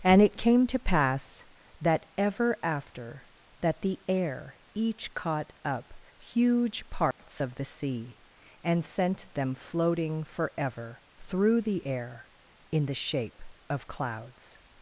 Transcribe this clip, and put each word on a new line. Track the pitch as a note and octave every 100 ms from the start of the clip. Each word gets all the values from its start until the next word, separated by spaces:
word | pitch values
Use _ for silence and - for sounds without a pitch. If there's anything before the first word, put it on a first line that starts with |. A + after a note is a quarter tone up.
And | F#3 F#3
it | G#3 -
came | A#3 A#3+ B3+
to | B3+
pass | - F3 C3+ C3+ - - - - - -
that | E3 D#3+ - -
ever | G3+ G3 D#3 -
after | E3 D3 - - A#2 C3+ - - - -
that | E3+ -
the | F#3+ F#3 -
air | F#3 E3+ B2+ C#3 - -
each | G#3 A3+ A3 -
caught | - E3+ D3+ - -
up | D3+ C3 - - - -
huge | - A#3 B3 A#3+ A#3+ - -
parts | - D#3 - - -
of | C3+ B2+
the | C#3
sea | - C#3 B2 A#2 - - - - -
and | E3 E3+
sent | D#3+ - F3+ G3 -
them | - C3 C3
floating | - E3+ E3 E3+ D#3+ D#3
forever | D#3 - D#3+ - C#3 A#2+ A#2 A#2 - -
through | - F#3 G#3 A#3
the | G#3+ F#3+ C#3
air | C3 A#2+ B2 - - - _ -
in | D#3 C#3
the |
shape | C#3 - C#3 A2 - - - _
of | C#3+ -
clouds. | - B2+ A2 A#2+ - - - - -